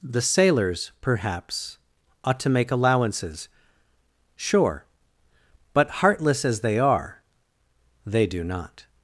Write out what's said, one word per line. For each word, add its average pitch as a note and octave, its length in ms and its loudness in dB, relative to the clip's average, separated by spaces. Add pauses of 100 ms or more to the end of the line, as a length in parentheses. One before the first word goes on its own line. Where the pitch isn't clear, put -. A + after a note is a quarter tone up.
The A#2+ 180 -2
sailors, A#2 680 2 (100)
perhaps, G2+ 760 -6 (460)
ought B2+ 180 -2
to - 80 0
make B2 220 0
allowances; B2 800 0 (840)
sure B2 500 0 (880)
but D3 180 4
heartless D#3 540 0
as A2+ 180 -2
they A2 180 0
are, C3 420 0 (840)
they G#2+ 200 2
do F2+ 180 -6
not. F2+ 420 -8 (180)